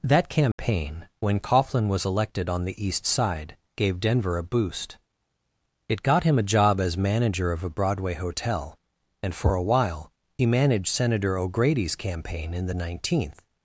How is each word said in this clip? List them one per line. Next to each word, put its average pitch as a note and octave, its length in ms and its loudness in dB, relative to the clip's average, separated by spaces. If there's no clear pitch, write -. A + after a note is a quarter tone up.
That D3 260 4
campaign, F2+ 760 -2
when G2+ 200 0
Coughlin B2+ 480 2
was G2 180 0
elected G2 440 -2
on F2+ 160 -2
the F#2+ 200 -6
East F#2+ 200 -2
Side, E2 500 -2
gave F#2+ 220 0
Denver G2+ 400 0
a E2+ 40 -6
boost. - 540 -4
It A2 140 -2
got D#3 220 2
him D#3 160 4
a A2 40 2
job G#2 380 4
as F2 160 0
manager G2 540 0
of E2+ 120 -4
a F2+ 60 -4
Broadway F#2+ 460 -2
hotel, F2 580 -4
and F#2 140 -4
for - 180 2
a F#2 80 0
while F#2 500 0
he B2+ 140 2
managed A#2+ 440 2
Senator G#2 480 2
O'Grady's G2+ 600 0
campaign E2 580 -6
in F2+ 140 -2
the F2+ 80 -2
nineteenth. E2+ 720 -2